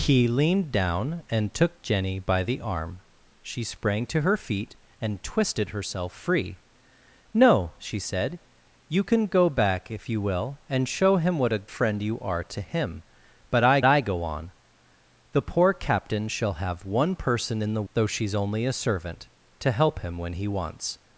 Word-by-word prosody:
He 125 Hz, -4 st, +6 dB
leaned 155 Hz, +7 st, +2 dB
down 105 Hz, -, -1 dB
and 110 Hz, -3 st, -1 dB
took 170 Hz, +1 st, +1 dB
Jenny 95 Hz, -4 st, -1 dB
by 95 Hz, 0 st, +1 dB
the 125 Hz, +8 st, -2 dB
arm. 90 Hz, -3 st, -6 dB, 0.4 s
She 120 Hz, -, -6 dB
sprang 110 Hz, +1 st, -2 dB
to 160 Hz, -, 0 dB
her 190 Hz, +7 st, +4 dB
feet 110 Hz, -, -5 dB, 0.2 s
and 105 Hz, -4 st, -4 dB
twisted 140 Hz, -, -1 dB
herself 95 Hz, -3 st, -5 dB
free. 100 Hz, -, -1 dB, 0.8 s
"No," 220 Hz, -, +7 dB
she 105 Hz, -, -6 dB
said, 100 Hz, -, -3 dB, 0.5 s
"you 185 Hz, +5 st, +2 dB
can 220 Hz, +2 st, +2 dB
go 180 Hz, -2 st, +5 dB
back 100 Hz, -, +1 dB
if 110 Hz, -, -9 dB
you 110 Hz, -2 st, -1 dB
will 100 Hz, +7 st, -2 dB
and 130 Hz, -2 st, 0 dB
show 190 Hz, +5 st, +4 dB
him 175 Hz, 0 st, +1 dB
what 120 Hz, -5 st, +2 dB
a 105 Hz, -1 st, -4 dB
friend 105 Hz, -4 st, -1 dB
you 110 Hz, +2 st, -3 dB
are 85 Hz, -3 st, -3 dB
to -, -, -8 dB
him. -, -, -4 dB, 0.4 s
But 120 Hz, -1 st, +4 dB
I 135 Hz, +2 st, +7 dB
I 140 Hz, +2 st, +8 dB
go 95 Hz, -9 st, -2 dB
on. 80 Hz, +2 st, -6 dB, 0.8 s
The -, -, +4 dB
poor 180 Hz, +3 st, +4 dB
captain 110 Hz, -, -2 dB
shall 100 Hz, -6 st, -2 dB
have 90 Hz, +1 st, -5 dB
one 130 Hz, -, +1 dB
person 120 Hz, -7 st, -1 dB
in 105 Hz, +1 st, -1 dB
the 105 Hz, -3 st, -3 dB
though 110 Hz, -2 st, +2 dB
she's 105 Hz, -1 st, -2 dB
only 105 Hz, +3 st, -1 dB
a 130 Hz, -, +1 dB
servant, 90 Hz, -10 st, -3 dB, 0.3 s
to 135 Hz, -, +2 dB
help 155 Hz, +4 st, +2 dB
him 85 Hz, 0 st, -7 dB
when 85 Hz, 0 st, -6 dB
he 100 Hz, +4 st, -4 dB
wants." 95 Hz, -6 st, -4 dB
110 Hz, 180 wpm, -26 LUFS, 95-140 Hz, 0.8 s, I